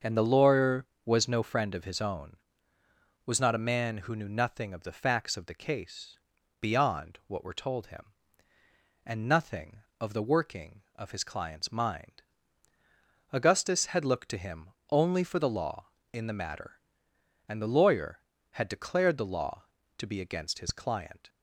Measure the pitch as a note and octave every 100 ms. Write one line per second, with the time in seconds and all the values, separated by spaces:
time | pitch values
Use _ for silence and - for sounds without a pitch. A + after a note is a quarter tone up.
0 | A2 A2+ A2 C3+ C#3 C3+ C3 B2+ - _
1 | - A2+ B2+ A#2+ A2 A#2 G#2 F#2 F#2 F#2
2 | G#2 F2 C#2+ - _ _ _ _ _ _
3 | _ _ - A#2 B2+ A2+ A#2 A#2+ A#2+ G#2+
4 | G#2+ A2 G2+ G#2+ A#2+ - G#2+ F2+ F2+ -
5 | C3 A#2+ - - E2+ F2+ - C3+ F2+ -
6 | - - _ _ _ _ A#2 A#2 C#3+ D#2
7 | E2 - _ G2 - - C3+ B2+ - D#2+
8 | - _ _ _ _ _ _ _ _ _
9 | - A2+ A2+ D#3+ - F2+ D#2+ - _ _
10 | A2 A2 A2 D#3+ D#3+ F2+ D#2+ G2+ _ -
11 | G2+ G2 - G#2+ E2+ D#2 - A2+ A#2 F2
12 | - - _ _ _ _ _ _ _ _
13 | _ _ _ C3 D#3 F#3 - F3+ - F3+
14 | C#3 B2+ - G2+ F#2 D#2+ F2 _ _ D3
15 | E3+ F3+ F3+ F3 C#3+ G#2 D#2 - - _
16 | _ A#2 A2+ G#2 E2 D2 - - _ _
17 | _ _ _ _ - G#2+ A2 C3+ G3 A2+
18 | D2+ - _ _ _ - A2 G#2 - F3+
19 | F#3 C3+ G2+ F2 D2 - _ _ _ -
20 | G#2 G2+ F2+ E2+ D#2 - G2 - - A2
21 | E2 - - _